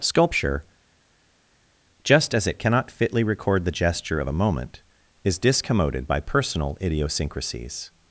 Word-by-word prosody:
Sculpture, 80 Hz, -, +3 dB, 1.4 s
just 145 Hz, 0 st, +6 dB
as 110 Hz, -4 st, +2 dB
it -, -, -2 dB
cannot 120 Hz, +3 st, +2 dB
fitly 115 Hz, 0 st, 0 dB
record 100 Hz, -3 st, 0 dB
the 90 Hz, -, 0 dB
gesture 85 Hz, -2 st, -1 dB
of 70 Hz, 0 st, -3 dB
a -, -, -4 dB
moment, 80 Hz, -, -2 dB, 0.4 s
is 95 Hz, -2 st, 0 dB
discommoded 95 Hz, -, +2 dB
by 70 Hz, -, 0 dB
personal 80 Hz, -, -1 dB
idiosyncrasies. 75 Hz, -7 st, -4 dB
90 Hz, 125 wpm, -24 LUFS, 75-115 Hz, 1.4 s, just